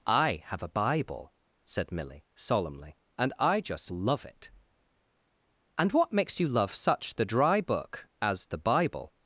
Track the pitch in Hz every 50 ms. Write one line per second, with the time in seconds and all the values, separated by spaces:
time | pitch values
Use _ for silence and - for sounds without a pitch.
0 | _ - 110 131 156 151 95 78 - - 98 92 90 82 _ 107 104 120 147 160
1 | 135 - 71 58 - - _ _ _ _ _ _ _ - - - 90 - 87 85
2 | 78 67 67 76 _ _ _ - - - 123 107 90 78 71 71 73 76 - _
3 | _ _ _ - 123 135 - - 135 156 196 214 - - 87 - - - 90 87
4 | 95 120 143 127 - - - _ - - - - _ _ _ _ _ _ _ _
5 | _ _ _ _ _ _ _ _ _ _ _ _ _ _ _ - 165 196 214 320
6 | 339 - - 202 190 - - - 180 147 120 117 101 95 - - - - 151 -
7 | - - - - 113 95 107 123 139 160 190 214 185 - 113 80 69 - - -
8 | - _ _ _ 107 107 98 90 - _ - 78 - 110 123 160 175 147 - 71
9 | - - _ _ _